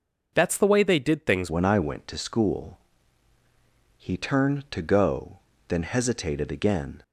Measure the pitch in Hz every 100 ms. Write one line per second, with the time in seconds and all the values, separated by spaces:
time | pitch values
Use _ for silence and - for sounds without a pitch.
0 | _ _ _ - 175 - 202 208 190 170
1 | 127 156 - 92 90 80 95 107 73 64
2 | - - - 113 101 - - - _ _
3 | _ _ _ _ _ _ _ _ _ _
4 | - 92 - 139 139 143 - 101 80 98
5 | 92 65 - - _ _ _ 87 85 123
6 | 120 113 82 71 73 73 104 92 67 -
7 | -